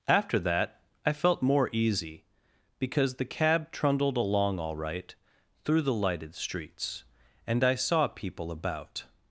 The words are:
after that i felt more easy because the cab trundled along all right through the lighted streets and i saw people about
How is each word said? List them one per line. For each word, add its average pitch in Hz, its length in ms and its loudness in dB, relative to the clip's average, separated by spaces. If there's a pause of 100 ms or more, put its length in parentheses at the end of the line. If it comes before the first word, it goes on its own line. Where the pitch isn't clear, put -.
after 160 320 4
that 87 420 0 (240)
i 151 80 2
felt - 280 2
more 135 300 2
easy 104 540 -2 (540)
because 131 360 0
the 131 100 -4
cab 156 460 0
trundled 139 460 0
along 101 420 2
all 80 160 -4
right 78 380 -6 (500)
through 156 200 2
the 135 100 0
lighted 90 420 0
streets - 680 -8 (420)
and 120 180 0
i 131 120 2
saw 151 320 2
people 87 440 -6
about 80 540 -8 (240)